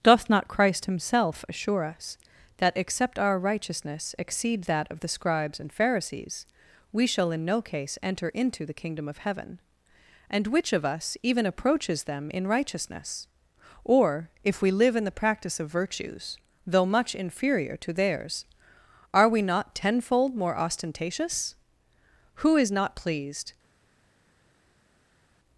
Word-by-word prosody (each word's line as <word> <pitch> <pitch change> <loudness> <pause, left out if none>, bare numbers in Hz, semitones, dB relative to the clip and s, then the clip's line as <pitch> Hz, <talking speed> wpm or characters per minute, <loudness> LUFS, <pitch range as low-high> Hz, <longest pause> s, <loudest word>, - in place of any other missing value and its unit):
Doth 235 0 +9
not 205 -3 +5
Christ 200 -3 +3
Himself 190 0 +1
assure 200 -4 -1
us, 155 +2 -8 0.4
that 180 -1 +4
"except 250 +7 0
our 200 -2 +3
righteousness 175 -6 -3
exceed 205 +4 -2
that 155 -3 -1
of 155 - -11
the 170 - -6
scribes 155 -4 -1
and 150 -1 -12
pharisees 220 -5 -1 0.5
we 235 +4 +3
shall 185 -7 +2
in 160 0 -4
no 215 +6 +1
case 145 -9 -6
enter 190 -3 -3
into 235 -5 -2
the 155 - -9
kingdom 160 -1 -7
of 145 - -10
heaven." 200 -3 -6 0.7
And 205 +1 +1
which 325 +3 +2
of 175 -6 +2
us 145 +3 -2
even 240 -3 +3
approaches 195 - 0
them 145 0 -7
in 185 +3 -4
righteousness; 240 +7 -3 0.6
or, 165 - +4
if 200 -1 0
we 195 -1 +5
live 235 +6 +5
in 225 -2 +1
the 190 - -2
practice 210 -4 -1
of 155 -2 -6
virtues, 175 +3 -4 0.3
though 185 0 +5
much 225 +6 +2
inferior 240 - -1
to 170 - -7
theirs, 190 -4 -1 0.7
are 200 +3 +9
we 225 -1 +3
not 190 +1 0
tenfold 245 +5 +2
more 180 -5 -1
ostentatious? 170 - -2 0.8
Who 310 +1 +5
is 250 -8 +4
not 195 0 0
pleased 145 -5 -5
190 Hz, 145 wpm, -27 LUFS, 165-225 Hz, 0.8 s, Doth